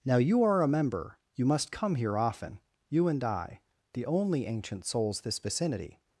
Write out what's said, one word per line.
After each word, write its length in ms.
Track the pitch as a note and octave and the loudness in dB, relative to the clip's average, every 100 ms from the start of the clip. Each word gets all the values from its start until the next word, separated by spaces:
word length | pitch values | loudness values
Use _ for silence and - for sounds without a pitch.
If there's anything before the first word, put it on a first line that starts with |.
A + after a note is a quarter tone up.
"Now 140 | C3+ B2 | 4 4
you 260 | C3 A#3+ | 4 4
are 180 | A3+ F#3+ | 4 4
a 60 | D3 | 4
member 500 | D3+ C#3+ G2 F#2+ - _ | 2 0 -2 -6 -14 _
you 100 | - | 0
must 260 | B2+ D3 - | 2 2 -2
come 240 | - G#3 | -4 -2
here 220 | C#3+ A2 G#2 | 0 0 0
often... 420 | A#2 A2 D#2+ G2 _ _ _ | 0 -2 -12 -14 _ _ _
you 180 | D#3 F3 | 0 2
and 160 | C#3+ | 0
I, 380 | A#2+ F#2+ F2 - _ _ _ | -2 -4 -6 -12 _ _ _
the 120 | B2 | -8
only 400 | A#2+ F3 G3+ D3+ | -2 0 0 -2
Ancient 380 | G#2 A2+ - G2 | -2 -6 -6 -8
Souls 360 | - A#2 G#2+ G2 | -4 -2 -2 -2
this 180 | A#2 - | -6 -6
vicinity 640 | - - E3 G#2+ D#2+ - _ _ | -6 -2 -2 -4 -8 -14 _ _